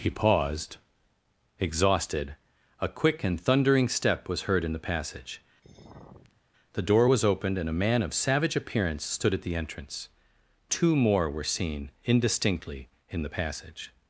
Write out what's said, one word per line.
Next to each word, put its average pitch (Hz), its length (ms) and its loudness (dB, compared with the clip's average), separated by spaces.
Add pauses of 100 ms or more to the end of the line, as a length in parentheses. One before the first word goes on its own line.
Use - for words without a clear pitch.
He 92 80 -2
paused, 78 680 0 (800)
exhausted, 80 760 0 (440)
a 95 80 -2
quick - 360 -2
and 90 160 -2
thundering 131 480 2
step - 400 0
was - 220 -4
heard 90 160 2
in 80 80 -2
the 78 140 -8
passage. - 560 -6 (1300)
The 98 160 -4
door 113 220 6
was 123 180 4
opened, 98 320 0
and 85 100 -2
a 80 140 0
man 113 220 2
of 82 100 -4
savage 147 420 0
appearance 90 480 -2
stood - 300 -2
at 92 80 -2
the 85 160 -4
entrance, - 520 -8 (600)
two 165 260 2
more 101 360 4
were 73 140 -6
seen 73 480 -4 (120)
indistinctly 104 840 0 (200)
in 87 140 -4
the 73 80 -4
passage. - 640 -8 (160)